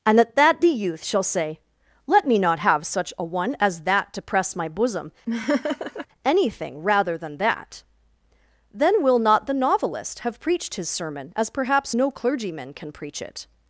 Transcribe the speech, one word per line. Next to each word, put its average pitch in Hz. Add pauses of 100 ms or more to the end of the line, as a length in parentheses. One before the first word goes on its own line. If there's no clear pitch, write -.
and 220
at 233
that 311
the 339
youth 202
shall 196
say: 156 (480)
"Let 370
me 233
not 165
have 160
such -
a -
one 180
as 180
that 185
to 196
press -
my 170
bosom, 165 (1120)
anything 214
rather 190
than 151
that!" - (880)
then 330
will 254
not 220
the 277
novelist 254
have 233
preached 349
his 170
sermon 147
as 220
perhaps 269
no 262
clergyman 185
can 151
preach -
it? - (240)